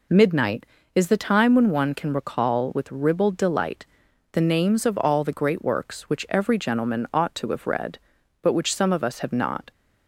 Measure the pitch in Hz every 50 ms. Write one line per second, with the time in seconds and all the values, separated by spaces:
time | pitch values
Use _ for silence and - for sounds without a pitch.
0 | _ _ 170 190 220 196 170 147 120 101 104 - - _ _ _ _ _ _ 185
1 | 180 170 220 208 - - 202 208 226 240 247 254 240 214 156 143 139 143 143 -
2 | - 151 139 143 - - - - 120 123 120 120 127 131 - 139 135 - 131 135
3 | 139 156 165 175 202 208 185 - 196 180 160 - 87 80 - _ - _ _ _
4 | _ _ _ _ _ _ - 170 165 165 165 165 170 196 220 226 - 240 208 -
5 | - 151 147 147 151 151 147 - 147 143 160 - - 127 110 - - - - -
6 | - _ 151 - - - - 196 202 - 240 202 - - 117 117 113 120 117 117
7 | 117 - - 156 170 - _ - - 113 - - - - - - 58 - - -
8 | _ _ _ _ _ _ _ _ - 170 120 170 165 - - - 196 190 185 160
9 | 117 117 - - - 127 - 123 120 65 65 - - - _ _ _ _ _ _
10 | _